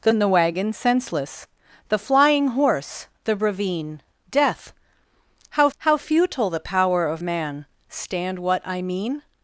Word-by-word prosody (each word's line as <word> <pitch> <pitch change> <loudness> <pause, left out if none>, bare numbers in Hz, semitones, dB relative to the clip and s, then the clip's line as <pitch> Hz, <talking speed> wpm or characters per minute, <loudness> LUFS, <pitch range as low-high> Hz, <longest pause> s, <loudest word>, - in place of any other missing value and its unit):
The 225 - +5
in 225 0 +5
the 205 - +3
wagon 185 +3 +2
senseless, 220 - -2 0.4
the 215 - +1
flying 280 +5 +4
horse, 255 - -1 0.2
the 220 - +1
ravine, 185 -8 -3 0.3
death! 285 +5 +1 0.8
How 290 -1 +5
how 310 -1 +4
futile 310 - +1
the 165 -2 -4
power 180 -1 +1
of 160 +3 -4
man 155 -4 -4 0.2
'stand 185 0 -5
what 185 +1 0
I 185 -1 -5
mean?" 195 +10 -4
190 Hz, 140 wpm, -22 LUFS, 175-255 Hz, 0.8 s, The